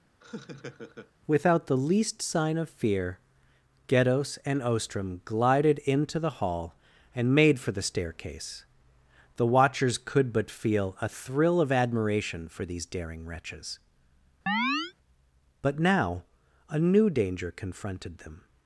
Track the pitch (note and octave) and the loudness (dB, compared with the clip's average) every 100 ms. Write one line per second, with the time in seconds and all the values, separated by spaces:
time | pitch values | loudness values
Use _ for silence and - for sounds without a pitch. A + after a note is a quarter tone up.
0 | _ _ - G#3 - C#3 B2 - A2+ - | _ _ -16 -16 -14 -14 -16 -14 -18 -18
1 | G#2 _ - D3+ F3 E3+ - C3 C#3 G3+ | -20 _ 0 2 4 2 2 0 2 2
2 | A3 - - E3+ D#3 E3 D#3 - A2+ G2 | 0 -4 -4 -2 0 -2 -6 -2 0 0
3 | F2+ F2+ _ _ _ _ _ _ - B2+ | -2 -8 _ _ _ _ _ _ 0 2
4 | B2+ C3 C#3 - D3 C#3 A#2+ A2+ - G#2+ | 4 2 -2 -6 -4 -2 0 -2 -2 -6
5 | F#2+ F2+ - A2 A#2+ C#3 D3+ D3 - C3+ | -6 -8 -6 2 4 6 4 2 0 0
6 | D3+ E3 D#3+ - F#2+ E2+ E2+ _ _ _ | 0 -2 -4 -2 -4 -2 -6 _ _ _
7 | _ B2+ A#2+ C#3 D3+ B2 - G2 - - | _ -2 4 6 6 4 -2 -4 -4 -4
8 | E2+ - F2 C#2+ - - - _ _ _ | -6 -8 -14 -12 -14 -16 -20 _ _ _
9 | _ - _ - A#2+ B2+ C#3 - B2+ A2 | _ -20 _ -2 4 6 4 4 -2 -2
10 | - C#3 C3 A2 G#2 - A2+ G#2 F#2+ - | 0 0 2 0 -2 -4 0 0 -2 -4
11 | A2 - - C3+ E3 F3 C#3+ C3 B2 A#2 | -8 -8 -4 2 4 4 4 2 2 0
12 | G#2+ G#2 - E2 E2 - F2+ F2 - F#2 | 2 0 -2 -8 -12 -8 -8 -6 -8 -8
13 | E2 E2 E2 E2 - - - - _ _ | -8 -10 -10 -12 -12 -14 -14 -14 _ _
14 | _ _ _ _ - D4+ - D4 E4+ _ | _ _ _ _ -2 0 0 -2 -6 _
15 | _ _ _ _ _ _ C3+ C#3+ E3+ G3 | _ _ _ _ _ _ -4 0 2 2
16 | F#2+ F2 - _ _ _ _ D3+ E3+ G3 | 0 -4 -12 _ _ _ _ 0 4 4
17 | A3 C3+ F#2+ F2+ F2 - F#2+ - G#2 F#2 | 4 2 -2 -2 -8 -8 -10 -8 -8 -8
18 | F2+ E2+ E2 D#2+ _ _ | -12 -14 -16 -18 _ _